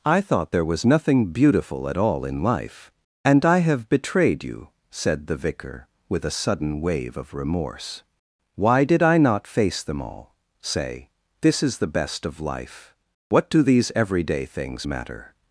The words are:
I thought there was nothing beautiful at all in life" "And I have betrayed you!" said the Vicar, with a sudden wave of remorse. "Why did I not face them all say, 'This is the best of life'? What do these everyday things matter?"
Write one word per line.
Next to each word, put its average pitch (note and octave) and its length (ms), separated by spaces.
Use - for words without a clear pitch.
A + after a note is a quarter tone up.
I E3+ 160
thought A2 320
there F2 120
was E2 220
nothing C3+ 460
beautiful D#2 580
at C#2+ 80
all F2+ 260
in C#2 180
life" E2+ 480
"And C#3+ 180
I E3+ 140
have D3+ 320
betrayed C3 540
you!" A1+ 260
said D2+ 380
the D#2+ 80
Vicar, C#2 520
with E2+ 160
a D2+ 80
sudden D2+ 480
wave C#2+ 380
of C2+ 160
remorse. C#2+ 720
"Why B2 300
did E3 160
I E3 160
not A#2+ 280
face - 380
them D2 180
all A1 320
say, B1+ 480
'This D#3 220
is B2+ 160
the F#2+ 80
best D2+ 380
of D#2 140
life'? C2+ 540
What C3+ 220
do D#3+ 120
these B2 320
everyday F2 520
things C2+ 420
matter?" B1 480